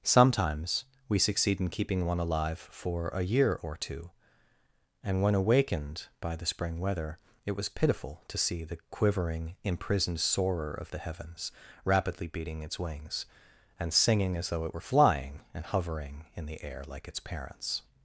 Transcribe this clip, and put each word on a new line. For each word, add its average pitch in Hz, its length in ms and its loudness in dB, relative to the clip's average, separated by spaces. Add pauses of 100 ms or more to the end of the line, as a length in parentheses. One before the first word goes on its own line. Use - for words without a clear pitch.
Sometimes 87 800 4 (220)
we 104 120 4
succeed 101 400 2
in 92 100 2
keeping 92 360 0
one 87 140 2
alive 82 380 0
for 85 520 -4
a 95 120 -2
year 110 400 4
or 78 140 -6
two, - 360 -10 (920)
and 95 180 2
when 104 140 4
awakened 95 720 2 (120)
by 85 160 -2
the 85 100 -8
spring 85 340 -4
weather 87 380 -4 (280)
it 104 60 -2
was 101 160 -4
pitiful - 600 0
to - 100 -8
see 85 260 -2
the 82 140 -8 (120)
quivering 85 760 0
imprisoned 92 560 0
soarer 87 520 0
of - 180 -8
the 82 80 -6
heavens - 520 -8 (340)
rapidly 92 440 2
beating 80 340 -6
its 78 160 -8
wings 80 480 -6 (540)
and 82 140 -2
singing 101 420 4
as 85 140 -4
though 82 160 -2
it 80 100 -6
were 82 60 -6
flying 73 600 4 (120)
and 82 120 -6
hovering 78 680 -2
in 82 120 -6
the 78 160 -8
air 67 240 -8
like 69 200 -12
its - 140 -10
parents. - 640 -8 (220)